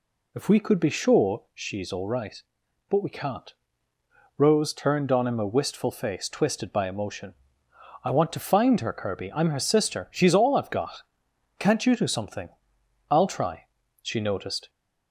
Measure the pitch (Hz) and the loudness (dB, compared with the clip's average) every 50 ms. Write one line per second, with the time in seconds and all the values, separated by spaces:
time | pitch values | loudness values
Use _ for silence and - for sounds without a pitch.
0 | _ _ _ _ _ _ _ 120 - - 202 214 - - 214 170 165 147 - - | _ _ _ _ _ _ _ -8 2 4 4 4 4 2 2 2 2 0 0 0
1 | - 247 247 180 113 95 104 - _ _ _ - - - 117 101 90 - 98 92 | 2 4 4 4 4 2 -2 -6 _ _ _ -14 -12 -8 -8 -8 -6 -6 -6 -6
2 | 95 101 120 127 110 98 - - _ _ _ _ _ _ _ _ _ _ 196 202 | -4 -4 -4 -4 -6 -8 -12 -16 _ _ _ _ _ _ _ _ _ _ -2 -2
3 | 202 143 - - - 139 117 90 _ - _ _ _ _ _ _ _ _ _ _ | -2 -4 -8 -8 -8 -8 -8 -8 _ -18 _ _ _ _ _ _ _ _ _ _
4 | _ _ _ _ _ _ _ - 143 151 156 151 151 147 - - - 143 147 147 | _ _ _ _ _ _ _ 4 6 6 6 4 2 -2 -6 -2 0 0 0 2
5 | 143 131 131 123 123 123 120 113 104 101 107 135 147 - - - - 123 - - | 0 2 2 2 2 0 -2 -2 -2 0 0 0 0 0 -8 -4 -6 -6 -4 -4
6 | - 110 92 - - - - - 156 139 - - 113 90 - 107 95 92 95 101 | -6 -6 -6 -6 -8 -10 -2 -2 -2 -2 -2 -6 -10 -4 -4 -4 -2 -2 -4 -6
7 | 104 104 - - - 95 - _ _ _ _ _ _ _ _ _ - - - - | -6 -6 -8 -12 -14 -16 -18 _ _ _ _ _ _ _ _ _ -20 -20 -20 -8
8 | - 127 131 143 165 160 - 131 - - - 202 240 262 247 - 113 107 - - | -6 0 2 2 2 2 -2 -12 0 2 2 4 6 4 4 2 0 -4 -6 -6
9 | - 104 92 - 92 95 - 147 170 170 147 135 - - - 214 208 - - 98 | -6 -8 -6 -6 -8 -8 -2 0 0 0 0 -2 -2 0 0 0 0 0 -6 -8
10 | 90 _ - - 175 180 156 196 226 277 277 170 - - - 98 82 - - - | -8 _ 0 2 4 4 6 6 4 4 2 0 -2 -2 -6 -6 -6 -6 -10 -18
11 | _ _ _ _ _ _ _ _ _ _ _ _ - 190 226 220 - 247 247 - | _ _ _ _ _ _ _ _ _ _ _ _ 2 2 2 4 2 2 2 2
12 | 170 135 - 120 107 - - 101 87 - _ _ _ _ _ _ _ _ _ _ | 0 -2 -2 -4 -6 -8 -10 -10 -12 -12 _ _ _ _ _ _ _ _ _ _
13 | _ _ 143 156 190 196 - - 117 90 80 - _ _ _ _ _ _ _ _ | _ _ 2 4 4 2 0 -4 -4 -4 -6 -10 _ _ _ _ _ _ _ _
14 | _ - - 113 107 104 98 92 - 98 - - - _ _ _ _ _ _ _ | _ -6 -4 -2 0 0 -2 -2 -4 -8 -8 -10 -10 _ _ _ _ _ _ _
15 | _ _ | _ _